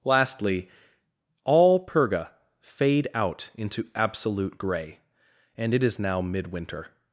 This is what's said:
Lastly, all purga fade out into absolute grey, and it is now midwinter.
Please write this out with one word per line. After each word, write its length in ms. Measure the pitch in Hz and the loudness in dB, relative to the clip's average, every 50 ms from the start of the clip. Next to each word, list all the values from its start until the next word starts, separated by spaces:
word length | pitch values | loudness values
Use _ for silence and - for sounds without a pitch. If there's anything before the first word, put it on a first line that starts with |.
| _ | _
Lastly, 640 | 135 131 131 131 123 - - 104 101 95 90 90 _ _ _ _ _ _ _ _ _ _ _ _ _ _ _ _ | 4 4 4 2 0 -2 -4 -2 -2 -2 -2 -4 _ _ _ _ _ _ _ _ _ _ _ _ _ _ _ _
all 420 | 139 147 165 175 185 185 180 185 | 2 4 6 6 6 6 4 0
purga 460 | - - 160 139 104 95 85 82 - _ _ _ _ _ _ | 0 2 2 2 2 0 -4 -4 -8 _ _ _ _ _ _
fade 480 | _ - - - 139 139 143 147 143 - - | _ -20 -4 0 2 2 2 2 0 -2 -2
out 360 | 117 104 90 - - - - _ | -2 -2 -2 -2 -6 -14 -16 _
into 340 | - 107 104 - 113 - - _ | -8 -8 -6 -4 -6 -8 -6 _
absolute 680 | 110 110 110 - - - 110 104 98 95 92 - _ | -2 -2 -2 -2 -4 -4 -4 -2 -2 -4 -4 -4 _
grey, 400 | - 95 90 82 80 78 - _ _ _ _ _ _ _ _ _ _ _ _ | -4 -4 -4 -4 -6 -10 -16 _ _ _ _ _ _ _ _ _ _ _ _
and 180 | - 113 117 131 | -6 -2 0 0
it 80 | 127 | 2
is 160 | 127 120 - - | 2 0 0 -2
now 220 | 101 98 92 92 | -4 -2 -2 -2
midwinter. 720 | 90 90 90 95 90 87 90 87 85 - - 78 - - _ _ _ _ | -2 -2 -4 -6 -6 -6 -8 -10 -10 -10 -12 -12 -14 -16 _ _ _ _